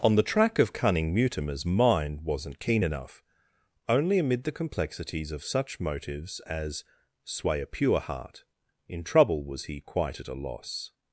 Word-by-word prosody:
On 110 -1 +6
the 105 - +7
track 225 +1 +4
of - - +5
cunning 80 -4 +2
Mutimer's 75 - 0
mind 85 -6 +3
wasn't 70 -3 -4
keen 115 -3 +2
enough; 75 -7 -3 0.7
only 155 +12 +4
amid 130 -6 +1
the 155 - -2
complexities 80 - -4
of 75 -1 -7
such 135 -4 -1
motives 75 +1 -5
as 80 -3 -4 0.4
sway 75 -2 0
a 70 - -5
pure - - +2
heart - - -10 0.4
in 85 -1 -8
trouble 75 -2 +5
was 70 -2 -7
he 70 -2 -8
quite - - -3
at - - -12
a - - -6
loss. 70 +1 -7
80 Hz, 160 wpm, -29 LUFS, 75-120 Hz, 0.7 s, the